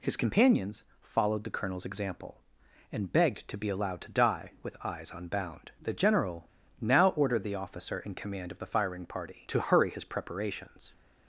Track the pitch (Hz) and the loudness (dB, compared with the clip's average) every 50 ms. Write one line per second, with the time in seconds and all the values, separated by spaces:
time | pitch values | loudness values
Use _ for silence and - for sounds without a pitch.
0 | - - - - 123 110 - 196 247 269 214 120 92 101 104 - _ _ _ _ | -2 -2 0 0 0 2 6 6 6 6 6 4 2 -2 -6 -8 _ _ _ _
1 | _ - - 117 107 107 107 107 107 110 - - - 95 92 90 - 98 98 - | _ -2 0 2 2 2 0 -2 -4 -6 -4 -4 -4 -2 -4 -4 -6 -6 -4 -4
2 | 104 98 87 _ - - - _ _ _ _ _ _ _ _ - - _ - 117 | -4 -4 -4 _ -10 -14 -14 _ _ _ _ _ _ _ _ -20 -16 _ -4 -4
3 | 101 90 - 156 175 143 104 - - - - 104 110 101 95 95 104 95 92 90 | -4 2 4 4 4 4 2 -4 -10 -10 -8 -4 -2 -2 0 0 -2 -2 -4 -6
4 | - 107 101 123 123 113 92 82 90 87 - - - 117 - - - 107 87 80 | -10 -4 2 4 4 4 4 -2 -8 -14 -18 -10 -10 -10 -10 -6 -8 -6 -6 -6
5 | 80 - - 87 90 87 98 101 95 85 76 - - - - _ - 113 107 - | -10 -10 -10 -10 -6 -2 -2 -2 -2 -4 -8 -12 -16 -20 -20 _ -6 -6 -2 2
6 | 180 208 220 180 113 92 85 85 - _ _ _ _ _ _ - 117 110 127 151 | 2 4 4 4 0 0 -4 -8 -12 _ _ _ _ _ _ -4 0 4 6 6
7 | 185 190 - 151 143 120 120 110 98 104 98 95 95 - - 90 - - 104 92 | 6 4 4 4 2 4 2 0 0 -2 -4 -4 -6 -8 -8 -8 -6 -4 -4 -4
8 | - 104 95 - - 104 98 95 90 87 87 - 98 - - 110 104 92 90 90 | -4 -6 -8 -6 -6 -6 -6 -4 -6 -8 -8 -8 -10 -2 0 0 0 0 -4 -6
9 | 87 - - 92 87 - - - - - - 120 - - 180 165 110 90 - 98 | -10 -6 -6 -6 -6 -8 -12 -16 -10 -2 -2 0 2 4 6 6 6 4 0 -6
10 | - _ - - - - 87 95 107 107 - - - - - - - - - _ | -8 _ -4 -6 -4 -4 -4 -4 -2 -4 -4 -6 -12 -16 -16 -18 -18 -18 -18 _
11 | _ _ _ _ _ | _ _ _ _ _